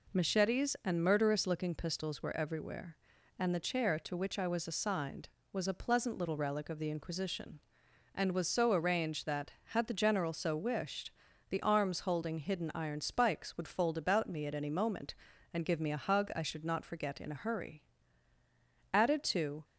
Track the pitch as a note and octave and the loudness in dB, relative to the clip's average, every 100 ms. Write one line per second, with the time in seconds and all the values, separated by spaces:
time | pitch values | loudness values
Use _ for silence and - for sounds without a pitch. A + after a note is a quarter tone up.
0 | - F#3 E3+ A3 G#3 B3 C#4 - G3+ E3+ | -2 0 4 6 6 4 0 -2 0 2
1 | E3+ G3+ A3 G#3 F#3 F3 F3+ E3 E3 - | 6 6 6 4 2 0 0 -2 -4 -2
2 | D#3 D3 - - D3+ D#3+ - - F3 - | -4 -4 -4 -4 -2 -4 -6 -8 -10 -16
3 | _ _ _ - F3+ F3 - B3+ A3+ D#3+ | _ _ _ -4 0 0 -2 0 2 0
4 | - F3 G3 - F3+ F3 E3 D#3+ G#3 F3+ | -2 -4 -4 -2 -2 -2 -2 -4 -2 -2
5 | C#3 G3 - _ _ F#3+ F3+ F#3 - A#3+ | -4 -6 -14 _ _ -4 -2 -4 2 2
6 | A#3+ G3+ E3+ D3+ C#3+ C#3+ D3+ D#3 D#3 D3+ | 2 -2 -2 0 0 -2 -6 -4 -4 -4
7 | - E3+ F#3+ - - D3+ _ _ _ _ | -6 -6 -4 -6 -10 -16 _ _ _ _
8 | _ - F#3+ F3+ F3 - A#3+ F#3 F3 F3 | _ -2 0 2 0 2 4 4 4 2
9 | D#3+ D#3 - D3 - - - A3+ A3+ G3+ | 0 -2 -2 -4 -4 -14 -4 -2 0 2
10 | G#3+ G#3 E3 D#3+ E3 D#3 G#3+ A3+ - - | 2 4 0 -2 -2 0 0 -2 -4 -8
11 | - _ - _ _ G3 G#3 G#3+ F#3+ F3 | -12 _ -20 _ _ -2 4 4 4 0
12 | - E3+ D#3+ D#3+ D3 F#3 E3 - D#3 D3 | 0 0 0 -2 -2 0 0 -2 -2 -4
13 | - - A#3+ D3+ - - D#3 - E3+ D#3+ | -2 2 4 2 -6 -8 -6 0 0 2
14 | D3+ G#3 - E3 D3 D3 D3 D#3 A3+ G3 | 2 2 2 -4 -2 -2 -2 0 0 -2
15 | - - - - - E3+ E3 D#3+ D#3 D3 | -8 -14 -20 -20 -6 -2 0 2 2 0
16 | - G3+ G3+ - D#3 D#3 D#3+ E3 - E3 | 2 2 2 -4 -4 -4 -2 -2 -4 -6
17 | C#3+ - - D3 A3 A3 - D#3 _ _ | -6 -6 -8 -6 -4 -4 -6 -12 _ _
18 | _ _ _ _ _ _ _ _ _ G3 | _ _ _ _ _ _ _ _ _ 4
19 | A#3+ D4+ - F3+ D3+ D3+ - | 4 4 2 0 0 -4 -10